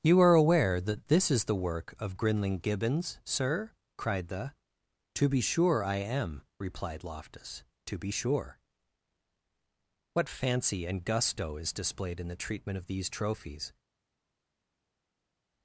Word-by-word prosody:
"You 170 +3 +8
are 175 -1 +10
aware 155 - +6
that 105 +5 -5
this 170 +5 +6
is 125 -7 +3
the 110 - +1
work 85 -3 -4
of 100 -4 -6
Grinling 105 -3 +1
Gibbons, 115 - -1
sir?" 155 - -1 0.2
cried 90 -3 -3
the. 120 +10 -7 0.6
"To 145 - +3
be 135 -2 +2
sure 165 - +3
I 100 0 -1
am," 100 - -3 0.2
replied 90 -4 -7
Loftus 80 -3 -11 0.2
"to - - -6
be 100 - -6
sure. 125 +5 -2 1.5
What - - +1
fancy 125 -8 0
and 90 0 -4
gusto 110 -8 0
is 80 +1 -3
displayed 90 +1 -4
in 85 - -7
the 90 - -10
treatment 100 -2 -5
of 90 - -11
these 95 0 -3
trophies!" 80 - -5
100 Hz, 140 wpm, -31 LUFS, 90-130 Hz, 1.5 s, are